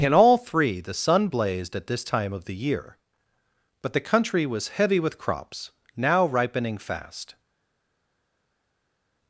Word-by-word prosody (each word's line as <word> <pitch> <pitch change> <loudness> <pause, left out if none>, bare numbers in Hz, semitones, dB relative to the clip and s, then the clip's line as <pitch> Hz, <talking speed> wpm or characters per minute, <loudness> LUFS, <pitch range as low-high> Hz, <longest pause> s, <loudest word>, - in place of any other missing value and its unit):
In 140 +1 +4
all 235 +5 +9
three 155 - 0
the - - -9
sun 185 +6 +3
blazed 95 - -3
at 95 -4 -7
this 120 0 -4
time 100 -3 -2
of 95 -3 -9
the 100 - -9
year, 140 +8 -5 0.8
but - - -5
the - - +1
country 215 -7 +1
was 110 -6 -4
heavy 200 -1 +2
with 160 -3 -2
crops, - - -7 0.3
now 170 +9 +4
ripening 125 -5 -1
fast. - - -10
135 Hz, 140 wpm, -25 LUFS, -, 0.8 s, all